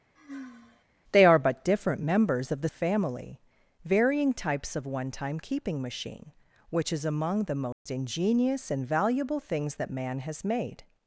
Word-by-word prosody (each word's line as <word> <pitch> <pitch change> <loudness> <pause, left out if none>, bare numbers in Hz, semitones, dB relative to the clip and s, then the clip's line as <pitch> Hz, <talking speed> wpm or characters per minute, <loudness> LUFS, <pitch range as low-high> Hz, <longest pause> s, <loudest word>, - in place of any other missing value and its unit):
They 200 -1 +11
are 165 -3 +10
but 130 -1 -1
different 195 -2 +1
members 155 - +2
of 140 - -4
the 165 - -1
family, 160 - -2 0.4
varying 255 - +3
types 150 - -4
of 145 -3 -5
one 135 -1 -5
time 140 +4 -6
keeping 205 - -4
machine 125 +4 -9 0.4
which 165 0 -1
is 160 -3 -3
among 160 +7 -1
the 150 - -4
most 130 -1 -7
ingenious 215 - 0
and 135 -3 -2
valuable 250 - 0
things 150 - -4
that - - -6
man 130 0 -5
has 155 +2 -8
made. 225 +5 -4
160 Hz, 150 wpm, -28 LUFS, 135-205 Hz, 0.4 s, They